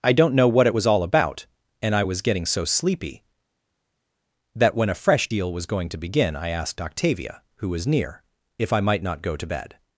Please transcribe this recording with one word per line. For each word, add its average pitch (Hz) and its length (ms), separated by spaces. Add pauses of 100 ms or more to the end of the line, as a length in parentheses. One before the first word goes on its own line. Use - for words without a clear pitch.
I 127 100
don't 156 200
know 131 140
what 123 180
it 113 80
was 110 160
all 104 160
about, 87 420 (360)
and 110 120
I 104 120
was 92 160
getting 95 240
so - 180
sleepy, 117 600 (1300)
that 113 180
when 110 140
a 92 60
fresh - 340
deal 92 260
was 87 140
going 90 240
to 87 80
begin 87 380
I 85 140
asked 82 300
Octavia, 87 640 (140)
who 95 140
was 85 180
near, 123 340 (380)
if 110 120
I 110 80
might 101 220
not 85 220
go 82 120
to 85 100
bed. 82 320 (200)